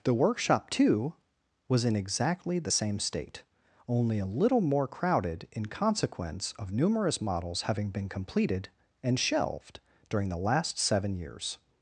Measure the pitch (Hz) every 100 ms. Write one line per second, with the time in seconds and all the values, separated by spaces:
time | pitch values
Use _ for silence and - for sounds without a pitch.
0 | - 117 175 240 - 123 - - 262 107
1 | 131 - _ _ _ _ _ 127 117 107
2 | 95 - 127 180 175 180 147 - 107 101
3 | - 82 65 - _ _ _ _ - 120
4 | 117 107 95 110 226 254 160 139 135 -
5 | 180 151 92 82 - 110 107 - 117 107
6 | - - 85 85 - - 98 107 175 226
7 | 190 - 107 87 87 90 - 107 104 101
8 | 98 98 92 208 190 95 101 _ _ _
9 | 127 123 - 302 76 - - - _ _
10 | _ 107 98 87 98 143 165 - - 104
11 | 101 95 76 58 - - _ _